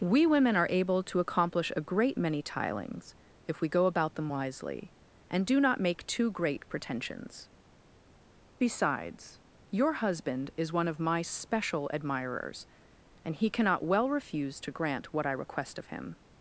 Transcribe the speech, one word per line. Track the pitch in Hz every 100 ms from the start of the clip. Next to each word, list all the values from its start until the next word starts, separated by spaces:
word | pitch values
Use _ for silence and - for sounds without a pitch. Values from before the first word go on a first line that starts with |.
We | 175 254
women | 330 294 254
are | 196 170
able | 185 185 185
to | 185 180
accomplish | 175 - 175 175 165
a | -
great | 147 190 254 -
many | 165 151
tilings | - - 107 104 - 170 - - - -
if | - 160
we | 160
go | 175
about | 185 175 156
them | - 151
wisely | 139 135 131 73 64 - - - - -
and | 185 190
do | 269
not | 269 -
make | 185 175
too | - - 233
great | 185 165 143 -
pretensions. | 151 - 123 - - - - - - - - - - _ - - - - -
Besides, | 240 - 165 131 85 - - - - - -
your | 196 294
husband | 285 220 165 147 127 139
is | - 160
one | 170 170
of | 151
my | 165 170
special | 170 - - 226 - 160 143
admirers | 151 147 135 127 123 - - - - - - - -
and | - 156
he | 220
cannot | - 208 175
well | 160 196 262
refuse | 285 - 151 139 135
to | -
grant | - 160 131 -
what | 151
I | 147
request | 131 - - 135 -
of | -
him. | - 69 165 - -